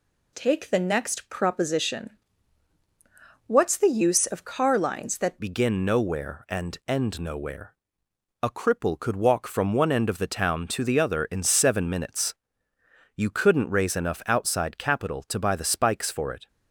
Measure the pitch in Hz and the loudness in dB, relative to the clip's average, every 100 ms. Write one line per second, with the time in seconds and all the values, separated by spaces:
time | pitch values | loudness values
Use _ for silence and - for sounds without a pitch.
0 | _ _ _ - 240 302 - 185 180 208 | _ _ _ -2 2 2 2 0 2 0
1 | - - _ - 190 180 160 160 - - | 0 -8 _ -2 -2 0 -2 0 -2 -6
2 | - _ _ _ _ _ _ _ _ _ | -12 _ _ _ _ _ _ _ _ _
3 | _ _ - _ - 233 349 - 403 220 | _ _ -20 _ 2 4 4 2 2 4
4 | 175 180 - - - - 262 247 156 - | 4 2 0 -6 -10 0 2 2 0 -4
5 | - - 180 _ 101 90 120 98 95 117 | -8 -4 -4 _ -6 0 2 2 2 2
6 | 101 78 71 73 - 92 87 - - 135 | 0 -2 -6 -12 -8 -6 -6 -8 -4 -2
7 | 120 82 82 76 73 71 - _ _ _ | -2 -4 -6 -6 -8 -10 -16 _ _ _
8 | _ _ _ _ 117 - - 240 98 80 | _ _ _ _ -6 0 0 2 0 -2
9 | 123 98 113 120 - - 98 113 160 127 | -4 2 4 2 0 -2 0 2 2 2
10 | 110 90 95 - 92 82 85 - 123 131 | 0 -2 -6 -2 -2 -2 -4 -4 0 2
11 | 156 80 76 95 87 - 139 104 87 90 | 2 0 -2 -2 0 4 4 2 -2 -2
12 | - - - - _ _ _ _ _ _ | -4 -4 -6 -8 _ _ _ _ _ _
13 | _ - 104 - 202 160 107 98 95 95 | _ -4 -2 2 2 4 2 0 0 0
14 | 85 80 - 120 - 95 82 - - 143 | -2 -4 0 0 0 -2 -4 -4 -4 -2
15 | 92 69 - 101 101 90 85 - 120 107 | -4 -8 -6 -2 0 0 -2 2 0 0
16 | - - 71 62 - _ _ | -6 -4 -6 -6 -16 _ _